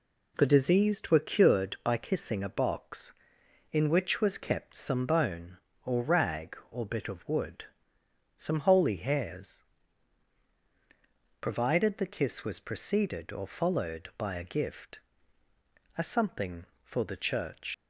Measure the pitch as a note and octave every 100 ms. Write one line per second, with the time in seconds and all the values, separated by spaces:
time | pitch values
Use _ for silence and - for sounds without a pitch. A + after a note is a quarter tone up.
0 | _ _ _ - C3 C#3 C3 F#3 G#3 G#3
1 | - D#3 - - F3 G2+ F#2+ - A#2+ A#2+
2 | - F#3 - G2+ G2 - B2 E2+ _ -
3 | - - _ _ _ _ _ D#3 D3+ E3+
4 | F#3 - G#3 - - G2 _ - - B2+
5 | B2+ E3 A#2+ E2+ F2 F2+ _ _ - A#2+
6 | B2 E3+ G#2 D#2 D#2+ - - A#2+ G#2+ A2+
7 | - F#2 - D3+ E2 E2+ - _ _ _
8 | _ _ _ _ - D#3 F3+ F#3+ D3 F#2
9 | G#2+ C#3+ F#2 F2+ G2 - _ _ _ _
10 | _ _ _ _ _ _ _ _ _ -
11 | _ _ _ _ B2+ A2 A#2+ E3 G#3+ G3
12 | F#3 - C3 - A2 F#2+ - A2 - G#3
13 | G#3 E2+ E2+ G2+ G2 - F3 E3 F2 D#2+
14 | - - G#2 F2+ F2 D3 G2+ - - -
15 | _ _ _ _ _ _ _ _ _ -
16 | D#3+ - G#3+ - F#2 F2 - _ _ B2+
17 | G2+ F#2+ - B2 E2+ - - -